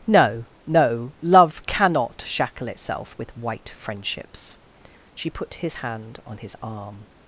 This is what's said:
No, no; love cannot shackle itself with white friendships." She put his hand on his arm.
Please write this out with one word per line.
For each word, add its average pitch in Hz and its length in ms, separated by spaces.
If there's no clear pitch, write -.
No, 120 380
no; 131 560
love 170 460
cannot 160 580
shackle - 420
itself - 520
with - 180
white 117 400
friendships." - 800
She - 160
put - 260
his 165 200
hand 113 520
on 110 120
his - 260
arm. 104 460